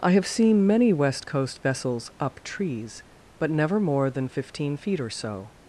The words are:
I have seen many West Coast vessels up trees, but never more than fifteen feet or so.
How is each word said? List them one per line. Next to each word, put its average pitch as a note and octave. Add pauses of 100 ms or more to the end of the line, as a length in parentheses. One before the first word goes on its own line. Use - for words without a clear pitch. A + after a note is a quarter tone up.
I F3+
have F#3+
seen A3
many A3
West C#3+
Coast C3+
vessels C3 (100)
up C#3
trees, A#2 (340)
but -
never D#3
more C#3
than C3
fifteen C#3+
feet G3
or A#2+
so. G#2 (160)